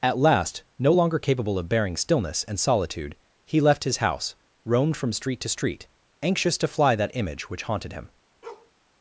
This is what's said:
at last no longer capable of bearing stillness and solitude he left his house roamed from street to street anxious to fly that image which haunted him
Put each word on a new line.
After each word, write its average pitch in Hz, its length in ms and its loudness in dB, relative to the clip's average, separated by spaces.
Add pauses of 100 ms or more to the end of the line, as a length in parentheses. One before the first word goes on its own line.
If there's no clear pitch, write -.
at 123 140 2
last 131 460 2 (160)
no 139 140 4
longer 170 260 2
capable 107 400 0
of 85 100 -6
bearing 104 260 0
stillness 92 500 0
and 104 140 -6
solitude 85 560 -2 (300)
he 156 160 0
left 147 220 4
his 127 140 -2
house - 380 -2 (300)
roamed 131 320 2
from 120 160 -2
street 127 280 -6
to 117 80 -6
street - 380 -4 (360)
anxious 175 360 0
to 160 80 0
fly 143 280 4
that 104 200 -2
image 90 340 -6
which - 140 -10
haunted - 300 -6
him - 180 -14 (880)